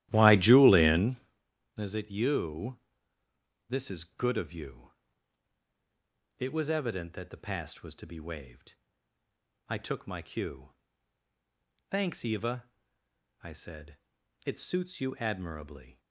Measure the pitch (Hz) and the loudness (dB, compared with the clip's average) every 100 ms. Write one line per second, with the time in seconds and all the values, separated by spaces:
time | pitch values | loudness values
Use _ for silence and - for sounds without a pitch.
0 | _ 107 110 104 92 131 135 95 80 82 | _ 6 8 8 10 10 10 8 6 4
1 | 110 127 _ _ _ _ _ - 104 107 | 0 -4 _ _ _ _ _ -10 -6 -6
2 | 98 98 123 143 82 76 113 127 _ _ | -8 -4 -2 -2 -4 -6 -10 -10 _ _
3 | _ _ _ _ _ _ _ 131 - 87 | _ _ _ _ _ _ _ -8 -6 -10
4 | - - 123 113 76 82 69 62 - _ | -12 -4 -2 -2 -6 -10 -12 -14 -20 _
5 | _ _ _ _ _ _ _ _ _ _ | _ _ _ _ _ _ _ _ _ _
6 | _ _ _ _ 131 156 151 156 127 95 | _ _ _ _ -6 -4 -4 -2 -2 -6
7 | 82 87 90 - - 95 78 - 82 - | -8 -10 -12 -12 -8 -8 -8 -14 -16 -14
8 | 80 80 80 78 65 60 - _ _ _ | -12 -12 -10 -10 -12 -20 -20 _ _ _
9 | _ _ _ _ _ _ _ 110 - 143 | _ _ _ _ _ _ _ -8 -6 -8
10 | - 90 - - 90 67 67 _ _ _ | -6 -10 -8 -6 -6 -8 -18 _ _ _
11 | _ _ _ _ _ _ _ _ _ 196 | _ _ _ _ _ _ _ _ _ -4
12 | 190 - 117 107 117 123 - _ _ _ | -4 -4 -4 -2 -4 -6 -12 _ _ _
13 | _ _ _ _ 87 80 - 78 76 76 | _ _ _ _ -16 -14 -14 -14 -16 -20
14 | _ _ _ _ - - - 185 180 - | _ _ _ _ -10 -8 -6 -6 -6 -6
15 | 131 - 113 95 87 78 73 71 64 - | -6 -4 -6 -4 -8 -10 -12 -16 -18 -20
16 | _ | _